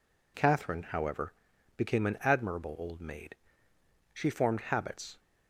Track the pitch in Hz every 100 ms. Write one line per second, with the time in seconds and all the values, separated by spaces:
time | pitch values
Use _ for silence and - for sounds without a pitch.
0 | _ _ _ - 143 147 - 82 - 87
1 | 76 73 78 _ _ _ _ - 113 117
2 | 104 104 131 139 107 87 82 78 85 85
3 | 82 76 78 - _ _ _ _ _ _
4 | _ - 151 - 120 113 - 123 - -
5 | - - _ _